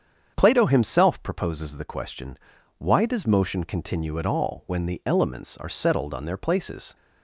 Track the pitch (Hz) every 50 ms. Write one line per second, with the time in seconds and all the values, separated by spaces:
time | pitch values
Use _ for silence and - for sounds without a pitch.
0 | _ _ _ _ _ _ _ - - 214 262 254 220 139 135 127 113 - - 170
1 | 185 208 - - - - 92 - 95 85 80 73 78 73 73 69 - - - 76
2 | 60 - - - 65 67 64 _ _ - _ _ _ _ _ _ 76 82 110 156
3 | 220 226 254 220 156 113 104 98 92 - - 92 85 - - 87 - - 95 82
4 | 80 78 78 80 80 95 131 165 - - - - _ - 90 90 87 87 87 -
5 | _ - 160 190 143 76 62 58 50 - - - - 82 - - - 170 - -
6 | 69 73 73 64 73 82 90 - - - 180 190 - - - - - - - _
7 | _ _ _ _